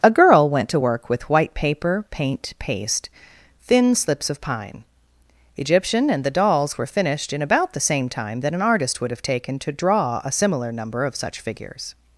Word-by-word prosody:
A 225 - +11
girl 225 - +8
went 140 -3 0
to 160 - +1
work 120 -4 -1
with 120 +3 -3
white 155 +1 +2
paper, 175 +7 -2
paint, 135 -3 -5
paste, - - -3 0.6
thin 245 0 +4
slips 150 -4 0
of 145 - -8
pine; - - -8 0.7
egyptian 190 - +2
and 135 - 0
the 140 - -1
dolls 150 -5 +1
were - - -3
finished 150 -9 -2
in 145 +1 -3
about 355 - +2
the - - -7
same 135 -5 +1
time 120 0 -7
that 145 +4 -2
an 180 - -3
artist 220 - +1
would 125 0 -4
have 120 0 -8
taken 130 0 -4
to 150 +3 -6
draw 175 - 0
a 135 - -6
similar 135 - 0
number 115 +3 -5
of 140 - -4
such - - -7
figures. - - -10
145 Hz, 190 wpm, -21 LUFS, 130-190 Hz, 0.7 s, A